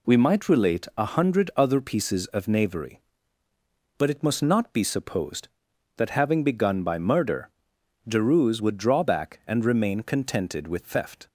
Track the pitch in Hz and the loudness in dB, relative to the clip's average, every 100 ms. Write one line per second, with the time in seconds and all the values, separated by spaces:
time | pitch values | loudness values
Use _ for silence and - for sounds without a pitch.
0 | - 120 135 208 - 147 95 85 - - | 4 4 6 2 2 4 4 0 -6 -6
1 | 107 - 180 185 190 - 139 135 135 110 | -2 0 2 2 0 2 2 0 -2 -6
2 | - 95 92 104 104 110 104 85 65 - | -2 -4 -4 -6 -2 0 0 -4 -10 -14
3 | _ _ _ _ _ _ _ _ _ _ | _ _ _ _ _ _ _ _ _ _
4 | 143 143 151 - 147 202 - 110 98 98 | -2 0 -2 0 2 2 0 -2 -2 -4
5 | - 92 73 - - _ _ _ _ - | -4 -6 -4 -10 -16 _ _ _ _ -6
6 | 113 135 143 160 143 113 104 98 85 85 | -2 0 0 0 0 0 0 0 -2 -2
7 | 90 156 143 67 - _ _ _ _ _ | 0 0 0 -4 -6 _ _ _ _ _
8 | 117 110 110 165 120 113 107 104 107 143 | -4 0 2 2 2 0 -2 0 0 2
9 | 175 82 78 - - 117 113 120 104 101 | 2 -2 -4 -14 -4 -2 2 0 0 -4
10 | - 139 131 110 92 78 78 85 - 127 | -4 -4 -2 -4 -4 -6 -6 -8 -4 -6
11 | - - - | -6 -16 -20